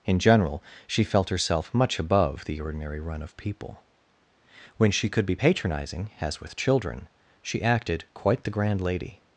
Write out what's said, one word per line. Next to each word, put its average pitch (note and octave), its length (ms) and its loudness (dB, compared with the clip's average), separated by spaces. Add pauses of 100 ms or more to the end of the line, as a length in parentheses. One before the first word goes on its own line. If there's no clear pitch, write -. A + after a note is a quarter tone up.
In F#2 140 2
general F2+ 440 4 (240)
she - 160 0
felt G2 260 2
herself E2+ 440 -2
much B2 260 0
above E2+ 460 0
the D#2 160 -6
ordinary D2+ 400 -8
run D#2 220 -8
of D2+ 140 -14
people. - 480 -10 (920)
When A2 140 6
she G#2 200 0
could G#2+ 160 0
be F#2+ 100 0
patronizing, F2 760 0 (100)
as D2 180 -4
with - 160 -14
children, G2 540 -2 (320)
she - 220 -6
acted A2+ 500 0
quite - 300 0
the G#2 80 -4
grand G#2 280 0
lady. F2+ 420 -4 (140)